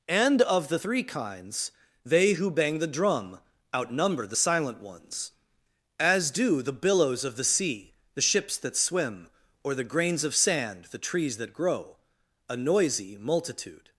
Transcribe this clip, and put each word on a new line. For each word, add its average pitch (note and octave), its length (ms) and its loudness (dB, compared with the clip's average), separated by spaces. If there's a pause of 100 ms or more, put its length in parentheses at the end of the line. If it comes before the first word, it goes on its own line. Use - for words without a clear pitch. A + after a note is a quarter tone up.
And A#3 340 4
of F3+ 260 4
the D#3+ 120 0
three A3+ 280 0
kinds, G2+ 680 -8 (340)
they F3+ 280 6
who F#3 180 0
bang D#3 280 2
the E3 80 0
drum C3+ 520 -2 (360)
outnumber B2+ 520 0
the A2 100 -6
silent D3 460 0
ones - 500 -12 (680)
as E3+ 320 2
do F3 320 2
the C3+ 100 -4
billows C#3+ 520 2
of B2 100 -6
the B2 100 -4
sea C3 480 -2 (220)
the C#3 60 -4
ships - 360 0
that B2 200 -6
swim, A2+ 500 -2 (380)
or C#3 100 -2
the C3 80 -4
grains D#3+ 400 0
of D3+ 120 -2
sand A#2 560 0
the - 80 -12
trees D3 380 -4
that G#2+ 160 -8
grow; D3 440 -4 (520)
a B2 80 -6
noisy B2+ 600 0
multitude. A#2+ 800 -6